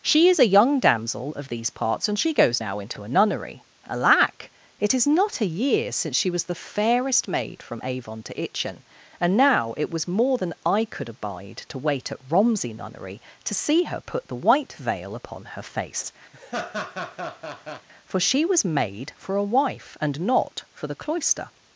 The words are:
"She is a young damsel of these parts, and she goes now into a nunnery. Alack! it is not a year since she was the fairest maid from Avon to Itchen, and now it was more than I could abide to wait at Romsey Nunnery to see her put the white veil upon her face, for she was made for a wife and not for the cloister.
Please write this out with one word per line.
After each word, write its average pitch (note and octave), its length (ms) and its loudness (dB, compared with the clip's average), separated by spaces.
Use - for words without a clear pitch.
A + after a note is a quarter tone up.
"She E4 260 6
is F#4 100 4
a A#3+ 100 8
young B3 300 6
damsel A#2 560 2
of C3+ 140 -8
these A#2 200 -4
parts, - 400 0
and G#3 80 -2
she D#4+ 160 0
goes C3+ 260 4
now G2+ 220 -4
into G2+ 240 -8
a G#2 60 -8
nunnery. B2+ 560 2
Alack! F3+ 640 0
it G#3 160 2
is B3+ 140 2
not F4+ 320 2
a G#3 60 2
year E3+ 440 0
since - 240 -4
she - 160 0
was F3 140 -2
the F3 100 -4
fairest B3 720 0
maid A#2 340 -2
from A#2 220 -8
Avon A#2+ 420 -6
to - 100 -10
Itchen, - 480 -6
and F3 180 4
now F3+ 400 4
it D3+ 120 0
was D#3+ 160 -4
more A#3+ 300 2
than F3 160 -2
I G#3 180 2
could - 240 -6
abide G2+ 600 -8
to - 100 -8
wait C#3 340 -2
at - 160 -8
Romsey F3 460 2
Nunnery G2+ 480 -12
to - 100 -4
see D#4+ 300 2
her E3 180 -4
put - 260 -6
the B2+ 80 -6
white A3+ 380 2
veil G2+ 400 -4
upon - 320 -10
her G2+ 60 -8
face, - 500 -8
for F#3+ 140 -2
she D4+ 260 2
was F4+ 180 2
made B2 520 -2
for - 200 -6
a G3+ 60 0
wife G3+ 560 -2
and D3 220 -2
not A3 440 0
for - 120 -6
the D3 80 -4
cloister. - 540 -4